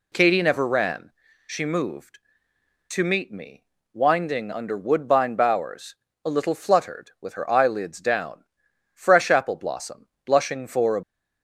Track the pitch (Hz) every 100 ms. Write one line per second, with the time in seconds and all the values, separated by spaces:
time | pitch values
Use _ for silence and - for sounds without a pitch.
0 | _ - 175 185 170 139 131 127 98 71
1 | - _ _ _ - - 151 170 117 71
2 | _ - _ _ _ _ _ _ _ -
3 | 175 190 - 101 69 69 _ _ _ 110
4 | 139 170 165 135 107 107 113 104 98 156
5 | 131 135 127 110 120 107 69 - - _
6 | _ _ - 147 165 156 - 185 - -
7 | - _ 95 - - 123 131 107 92 80
8 | 120 113 80 50 _ _ _ _ _ _
9 | - 175 - 143 127 90 87 64 - -
10 | _ _ - 139 - 135 127 127 113 107
11 | 92 _ _ _